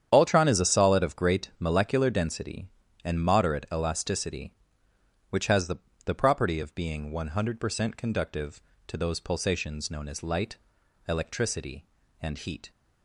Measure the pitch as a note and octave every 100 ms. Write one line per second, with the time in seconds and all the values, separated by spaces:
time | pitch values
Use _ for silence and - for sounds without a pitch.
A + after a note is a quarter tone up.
0 | _ C3+ D#3+ E3+ D#3 G2 F2+ - G2 F#2+
1 | E2+ - F2+ F#2+ - _ E2 F2 G#2+ C3
2 | C3 G2 E2 - - - F#2+ _ _ _
3 | E2 E2+ E2+ G#2 F2+ C#2+ - E2 D#2+ E2
4 | - F#2+ E2+ C#2 D2 _ _ _ _ _
5 | _ _ _ F#2+ - G2+ E2+ D#2+ _ _
6 | - E2+ C3+ C#3+ G#2 D#2+ D2+ - E2 D2+
7 | D2 D#2+ D#2+ F#2 A2 A2+ A2+ - A2 -
8 | A#2 G#2 D#2+ D#2 D2 - _ _ - D#2+
9 | E2+ E2 - E2+ G2 F2 D2+ D2+ - D2+
10 | D2 C#2+ E2 E2+ A2 - _ _ _ _
11 | - E2 - - A2+ F2 C#2 D2 _ _
12 | _ _ D#2 D2 - D#2+ - _ _ _